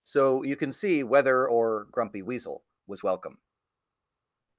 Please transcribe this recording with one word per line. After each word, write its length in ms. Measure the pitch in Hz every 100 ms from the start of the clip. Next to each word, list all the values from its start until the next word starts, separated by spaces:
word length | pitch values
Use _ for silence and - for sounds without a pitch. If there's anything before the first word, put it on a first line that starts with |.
So 400 | - 143 135 131
you 120 | 135
can 160 | 139 143
see 320 | 131 208 156
whether 440 | 120 139 131 127
or 420 | 131 117 117 107 104
Grumpy 300 | - 110 104
Weasel 440 | 95 123 82 - _ _ -
was 180 | 98
welcome. 360 | 95 92 78 69 _ _ _ _ _ _ _ _ _ _ _